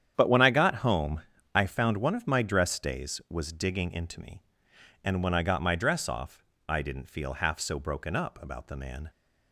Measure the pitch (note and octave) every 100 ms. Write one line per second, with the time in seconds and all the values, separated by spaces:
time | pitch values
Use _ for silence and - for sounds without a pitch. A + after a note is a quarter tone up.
0 | _ - A#2+ B2 B2+ B2 F3+ B2+ B2 F2+
1 | D2 D#2 - _ _ G2 G2 - A#2 G#2
2 | C3 A#3 F3+ C3 G#2+ G2 F2+ - D2 C2
3 | C#2 - _ E2+ D#2+ D#2+ F#2 F#2+ F2 E2+
4 | E2+ - - - _ _ _ - - _
5 | G2 F#2 F2+ F2 E2+ F#2 F2 F2 B2 E3+
6 | - A#1+ C2 - _ _ - D#2 C#2+ C2
7 | C2 - C#2 C2 E2+ D2+ - D2 C#2 C#2+
8 | D2+ A2 E3+ - - A#1+ - C#2+ C2 C2
9 | D#2 _ _ _ _